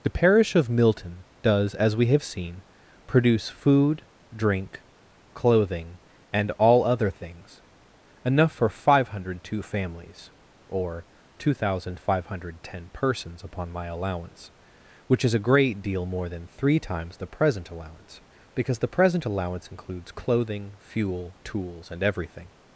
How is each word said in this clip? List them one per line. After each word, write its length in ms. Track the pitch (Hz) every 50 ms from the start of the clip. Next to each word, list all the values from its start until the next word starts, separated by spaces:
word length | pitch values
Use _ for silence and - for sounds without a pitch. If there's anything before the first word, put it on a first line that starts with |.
| -
The 60 | 214
parish 460 | - - 165 180 202 220 214 - -
of 120 | 180 135
Milton 560 | 113 120 117 117 113 107 - - 87 87 90 - _ _ - -
does, 320 | 113 104 101 101 101 -
as 200 | - 107 110 107
we 120 | 117 120
have 160 | 117 135 147 -
seen, 400 | - - 95 87 85 87 92 - _ _ _ _ - - - _
produce 440 | - - 131 120 120 117 107 - -
food, 580 | - - - 143 139 139 143 147 156 156 - _ _ _ _ _ -
drink, 480 | 110 107 104 98 95 95 - - - - - _ _ _ _ _ _ _ _ _
clothing, 640 | - - 120 117 110 104 92 95 82 82 85 87 - _ _ _ _ _ _ -
and 160 | 104 104 101
all 320 | - - 107 113 120 123 95
other 280 | 117 123 113 120 98
things, 500 | - - - 85 87 85 - - - - _ _ _ _ _ _ _ _ _ _ _ _ _
enough 260 | 127 135 147 160 156
for 160 | - - 120
five 420 | 107 - - - 147 143 139 127 -
hundred 340 | 104 101 90 92 90 87 -
two 180 | - 110 104
families, 720 | 98 - - 101 95 87 82 85 85 - - - - - _ _ _ _ _ _ _
or 380 | - - 95 92 87 85 85 - _ _ _ _ _ _
two 160 | - - 147 135
thousand 460 | - 107 101 95 92 - 92 90 85
five 280 | - - 98 92 87
hundred 360 | - 101 90 87 87 80 82 -
ten 260 | - - 90 87 87
persons 540 | - - - 135 120 - - 87 85 85 -
upon 280 | 87 - 92 87 87
my 140 | 87 87 85
allowance, 640 | 85 85 85 90 98 92 85 85 - - - - - _ _ _ _ _ _ _ - - - _
which 180 | _ 131 - -
is 120 | 120 110
a 100 | 110 104
great 380 | 120 135 139 139 131 104 101 95
deal 240 | 104 95 92 90
more 220 | 92 92 90 90 87
than 180 | 85 85 85
three 320 | - - - 131 139 151 156
times 380 | - - 92 82 82 87 -
the 100 | - 98
present 420 | - - - 156 156 117 95 85 -
allowance, 520 | 85 82 78 78 80 - - - - - - _ _ _ _ _ _
because 240 | 131 123 - 127 -
the 80 | -
present 360 | 120 - - 185 185 170 175 -
allowance 440 | 117 101 98 90 90 90 87 -
includes 440 | - - - - - 92 90 90 -
clothing, 640 | - - - - 120 120 120 113 104 101 101 98 101 -
fuel, 580 | - - - 113 107 95 92 90 90 85 - _ _
tools, 480 | - - 104 92 90 85 82 85 -
and 100 | 90 87
everything. 480 | 95 104 98 92 82 80 - 87 85 90 _ _ _ _ _